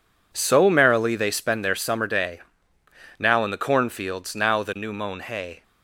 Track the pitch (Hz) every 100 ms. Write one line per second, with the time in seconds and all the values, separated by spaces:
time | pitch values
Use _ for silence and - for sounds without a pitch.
0 | _ _ _ - - 127 196 160 135 117
1 | 113 113 104 - - 110 98 95 - 113
2 | 107 104 90 85 - _ _ _ _ _
3 | - - 107 117 104 98 - 135 123 -
4 | 92 92 90 107 107 110 104 101 107 104
5 | 104 92 - 110 87 82 _ _